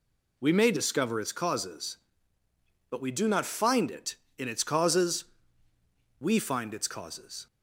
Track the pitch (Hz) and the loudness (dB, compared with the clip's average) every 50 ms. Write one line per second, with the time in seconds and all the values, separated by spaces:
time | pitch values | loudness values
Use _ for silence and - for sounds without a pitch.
0 | _ _ _ _ _ _ _ _ 127 147 170 196 220 240 190 135 - - - 147 | _ _ _ _ _ _ _ _ 2 4 4 6 6 4 4 2 -2 0 0 0
1 | 131 117 117 110 104 - - - 170 175 151 117 98 92 82 73 - - - _ | 0 0 -2 -4 -4 -6 -6 -4 -2 -2 -2 -2 -4 -8 -10 -10 -12 -12 -12 _
2 | _ _ _ _ _ _ _ _ _ _ _ _ _ _ _ _ _ _ 131 120 | _ _ _ _ _ _ _ _ _ _ _ _ _ _ _ _ _ _ -8 -4
3 | 131 131 127 123 208 220 208 175 - - - - 214 233 262 247 180 113 78 73 | -4 -4 -2 0 2 4 4 2 2 0 -2 2 2 4 4 4 2 0 -4 -8
4 | - - - _ _ _ _ - 135 120 113 - - - 147 160 170 170 156 185 | -10 -10 -10 _ _ _ _ -8 -6 -6 -4 -4 -2 0 2 4 4 4 4 4
5 | 180 175 165 - - _ _ _ _ _ _ _ _ _ _ _ _ _ _ _ | 2 2 0 -6 -8 _ _ _ _ _ _ _ _ _ _ _ _ _ _ _
6 | _ _ _ _ 131 180 226 208 - - 135 123 113 107 107 101 - - - 110 | _ _ _ _ 0 2 2 2 2 0 -4 -4 -4 -6 -6 -6 -6 -6 -6 -10
7 | 90 78 - - - - - - - _ _ _ | -10 -12 -14 -14 -14 -16 -16 -16 -16 _ _ _